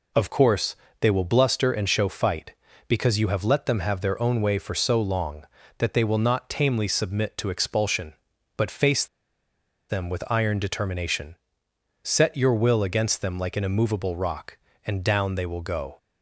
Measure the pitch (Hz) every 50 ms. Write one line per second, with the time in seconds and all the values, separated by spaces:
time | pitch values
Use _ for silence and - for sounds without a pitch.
0 | _ _ _ - 104 - - - 139 120 104 92 - - - _ - _ _ _
1 | - 110 98 95 90 87 117 123 131 127 - - - 127 - 107 101 95 - -
2 | 104 95 - - - 104 85 80 - - - _ _ _ - - _ _ 117 -
3 | - 127 107 104 107 95 101 92 92 107 135 147 _ - 120 104 82 104 101 92
4 | 92 98 98 - 120 120 123 113 104 104 101 98 - - - - - - 120 117
5 | 107 98 95 92 85 76 73 76 76 _ _ - - - _ _ 120 110 - 120
6 | 113 107 110 110 110 120 123 127 _ _ - - 147 139 123 110 107 98 - -
7 | 107 92 98 104 110 - _ - - 101 90 - - - - 107 107 104 - -
8 | 85 78 - _ _ _ _ _ _ _ _ - 110 104 - - - 143 143 -
9 | - - _ _ _ _ _ _ _ _ _ _ _ _ _ _ _ _ 107 95
10 | 90 87 90 85 - - 117 113 110 107 104 101 101 92 - - 104 95 90 90
11 | 87 85 - - 73 76 82 _ _ _ _ _ _ _ _ _ _ _ _ _
12 | _ - - - 156 - - 139 127 131 120 107 113 120 120 110 101 92 90 110
13 | 110 107 - - - 95 90 90 90 92 - 104 98 95 98 104 117 104 110 95
14 | 98 92 85 85 92 87 78 76 - - - _ _ _ _ _ _ - 101 95
15 | 87 107 104 101 98 98 95 90 90 87 85 87 85 92 87 80 71 67 65 _
16 | _ _ _ _